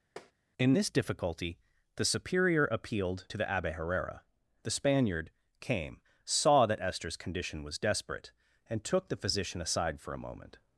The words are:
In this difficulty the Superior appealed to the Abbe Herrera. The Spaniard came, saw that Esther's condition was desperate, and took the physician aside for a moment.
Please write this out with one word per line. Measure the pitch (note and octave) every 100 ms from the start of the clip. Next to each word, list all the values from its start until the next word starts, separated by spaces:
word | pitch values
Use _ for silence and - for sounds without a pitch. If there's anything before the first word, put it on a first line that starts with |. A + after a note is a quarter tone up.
| _ - - _ _ -
In | C3
this | E3+ G#3
difficulty | C#3 - - F2+ E2 E2+ F2 _ _ _ -
the | A2
Superior | G#2+ - F#3 F#3 D#3 D3
appealed | A2+ - G#2+ F#2 F#2 -
to | G2+
the | -
Abbe | F#2+ E2+
Herrera. | E2 E2 F2+ - - _ _ _ _
The | -
Spaniard | - C#3 C#3 A#2 E2+ D#2+ _ _ _
came, | - A2 C#2+ A#1+ _ _
saw | - - D#3 C#3+ G#2+
that | G#2+
Esther's | F#2 - E2+ -
condition | - E2+ E2+ D#2
was | D2 -
desperate, | A2 G2 - C#2 - _ _ _ _
and | A2
took | - F#3 -
the | B2+
physician | G#2 G2 F2+ F2+
aside | E2 G2+ E2 D2+
for | -
a | C#2
moment. | B1 G#1 G1+ - _